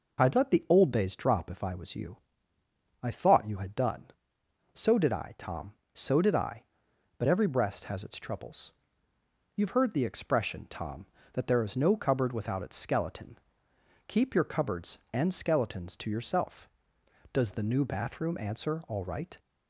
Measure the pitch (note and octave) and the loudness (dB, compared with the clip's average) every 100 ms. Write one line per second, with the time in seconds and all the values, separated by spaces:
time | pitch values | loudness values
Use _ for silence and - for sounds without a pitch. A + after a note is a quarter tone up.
0 | _ - C3 A#3+ C#4 - - F3+ E3+ A#2 | _ 2 4 4 4 2 6 6 6 4
1 | F#2+ - C3+ A2 - F#2 F#2+ F#2 E2 - | 0 0 2 2 0 -6 -4 -6 -8 -8
2 | F2 G#2+ _ _ _ _ _ _ _ _ | -10 -12 _ _ _ _ _ _ _ _
3 | B2 - F3+ E3+ G#2+ G2 G2 G#2 B2 - | -8 0 6 6 4 -6 -4 0 -2 -2
4 | - _ _ _ _ _ _ - - A#3 | -14 _ _ _ _ _ _ -2 2 4
5 | D#3 F#2 - - - E2 G2+ - _ - | 2 0 -6 -10 -8 -6 -8 -16 _ -12
6 | - C#3 G3 C#3+ - - _ _ _ _ | 2 4 4 2 -2 -8 _ _ _ _
7 | _ _ B2 F3+ G#3 C3 G2+ - - G2 | _ _ 2 4 2 2 0 -2 -8 -8
8 | - - - G#2 A#1 - - _ _ _ | -8 -12 -8 -8 -8 -12 -14 _ _ _
9 | _ _ _ _ _ - G3+ B3+ B3+ D3 | _ _ _ _ _ -4 0 2 2 2
10 | A#2 - - B2 - - D#2+ - D#2+ C#2 | -2 -4 0 0 0 -8 -14 -8 -8 -8
11 | F#2+ _ - - B2 B2 G#2+ B2+ D#3 G#3+ | -16 _ -8 -6 0 0 2 0 2 2
12 | - C3 B2+ A2+ G#2+ F#2+ F2+ - - B2+ | 0 0 0 -2 -4 -6 -6 -8 -2 0
13 | E2 - - - _ _ _ _ _ _ | -2 -8 -18 -20 _ _ _ _ _ _
14 | - G#3 B3+ F#3 D3 - C3+ F2 - - | -4 0 2 0 0 -2 -2 -2 -6 -12
15 | _ A#2+ F3 - - D#3 A2+ G2 F2 - | _ -2 0 0 0 2 0 -4 -10 -8
16 | A2+ G#2+ - F3+ - - - _ _ _ | -4 -4 -2 -2 -2 -10 -20 _ _ _
17 | _ _ - C#3 A2+ - G#2+ B2+ C3+ G2+ | _ _ -2 0 0 0 0 0 0 -2
18 | G#2+ - D#3+ E3+ G#2 A2 - D#3+ - G#2+ | -4 -4 -4 -2 -4 -4 -4 -4 -4 -4
19 | F#2 E2 F2 - _ _ | -4 -6 -8 -14 _ _